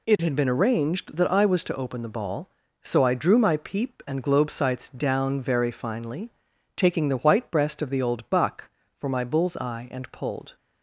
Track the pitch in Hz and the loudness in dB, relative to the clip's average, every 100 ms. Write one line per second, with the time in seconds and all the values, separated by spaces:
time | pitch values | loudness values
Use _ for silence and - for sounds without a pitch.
0 | - 214 165 139 135 123 214 220 147 180 | 2 2 2 2 2 2 2 2 0 -2
1 | - 156 175 196 208 180 - - 131 120 | -6 -2 2 4 4 2 -2 -6 -6 -6
2 | 117 110 101 107 185 _ _ _ - 160 | -6 -6 -4 -6 -8 _ _ _ 0 2
3 | 127 127 156 240 214 151 - 196 247 _ | 4 2 4 4 4 2 -2 -4 -4 _
4 | - 135 143 139 151 - 135 127 - 127 | -8 -4 2 2 2 0 -2 -2 -8 -4
5 | 139 135 135 139 131 123 120 - 117 110 | 0 0 0 -2 0 0 0 -2 -6 -6
6 | 117 135 233 _ _ _ _ - 185 175 | -8 -8 -10 _ _ _ _ 0 0 2
7 | 147 131 151 208 - 160 151 - 135 135 | 0 2 4 4 2 0 0 -4 -4 -2
8 | 123 120 - 185 147 - - _ _ _ | -2 -2 -2 0 0 -4 -20 _ _ _
9 | 139 131 123 156 175 - 127 117 123 127 | -4 -4 0 0 0 -4 -6 -6 -8 -10
10 | 127 - 127 101 - - _ _ | -10 -8 -6 -6 -12 -20 _ _